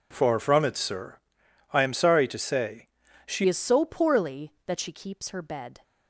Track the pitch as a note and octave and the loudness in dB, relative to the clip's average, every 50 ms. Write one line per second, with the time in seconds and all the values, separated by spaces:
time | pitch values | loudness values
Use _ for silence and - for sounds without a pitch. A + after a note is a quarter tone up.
0 | _ _ - - C#3+ B2 A2+ A2 - - C#3+ D3+ D#3 B2+ - - - - G#2 F#2 | _ _ -2 2 2 4 4 2 2 4 4 4 4 2 -4 -4 -6 -6 -6 -8
1 | A2 C3 - _ _ _ _ _ _ _ _ _ _ _ - C#3+ C3+ C3 B2 - | -8 -12 -18 _ _ _ _ _ _ _ _ _ _ _ 0 0 2 2 0 2
2 | - E3+ E3+ D#3 C3+ A#2 - A2 - - D3 C3 A#2 G#2 G#2+ A#2 - _ _ _ | 4 4 6 4 2 0 -2 -10 -6 -4 -2 -2 -2 -4 -6 -14 -20 _ _ _
3 | _ _ _ - _ - - - G3 F#3+ F3 - - - B3 C#4+ E4 D#4+ - - | _ _ _ -20 _ -12 -6 0 0 0 0 -2 0 2 2 2 2 0 0 0
4 | E4 D#4+ C#4+ A#3 E3+ C#3+ C3 C#3 D3+ D#3 _ _ _ - F3+ - - F#3 D#3 - | 2 2 4 2 0 -2 -8 -10 -14 -14 _ _ _ -8 -6 -6 -6 -10 -12 -12
5 | - G3 G3+ _ - - - F#3 E3 - D#3 C#3+ B2 B2 C3+ - _ _ _ _ | -14 -14 -12 _ -12 -12 -10 -12 -10 -10 -12 -12 -12 -14 -18 -20 _ _ _ _
6 | _ | _